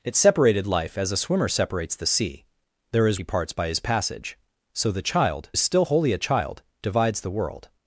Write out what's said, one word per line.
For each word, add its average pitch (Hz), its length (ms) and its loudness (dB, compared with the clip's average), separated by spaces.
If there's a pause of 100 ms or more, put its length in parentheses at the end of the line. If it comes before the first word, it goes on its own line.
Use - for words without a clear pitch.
It 120 120 -6
separated 120 500 6
life 87 320 -2
as 98 140 -2
a 98 60 -2
swimmer 180 300 0
separates 90 480 -2
the - 120 -6
sea: 76 380 -2 (460)
there 113 140 4
is 107 140 0
he 95 60 -8
parts 85 300 -4
by 85 140 -2
his 82 120 -2
passage. - 600 -4 (340)
So - 180 -2
the 92 120 -4
child, 90 500 -2
is - 80 -2
still 180 240 2
wholly 147 280 2
a 90 60 0
child, 104 440 -2 (200)
divides 113 380 0
the 95 100 -6
world. 95 380 -6 (200)